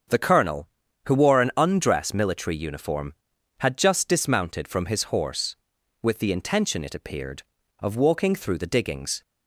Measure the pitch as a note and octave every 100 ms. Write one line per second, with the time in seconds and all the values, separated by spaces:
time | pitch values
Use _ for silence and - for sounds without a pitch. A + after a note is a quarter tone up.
0 | _ A#2+ - F3+ F#2 D2 - _ _ _
1 | - C3+ C#3+ C3+ B2 - E3 F#3+ B2 D#2+
2 | - G2 G2+ F2 - D#2+ D#2 D2 - D2
3 | D2 - _ _ _ _ C3 C3 F#3+ F#3+
4 | - F3 - A#2 F2 - D2 F#2+ F2 G#2+
5 | - G#2 C#2+ - - - _ _ _ _
6 | A2+ A2 G#2+ F#2 - G#3 G#3 F2+ C#2+ -
7 | - D2 C2+ C#2+ _ _ _ _ G#2 A2
8 | D3 D#3+ F#3+ G3 - E2+ E2+ - - C#2
9 | C2+ - _ _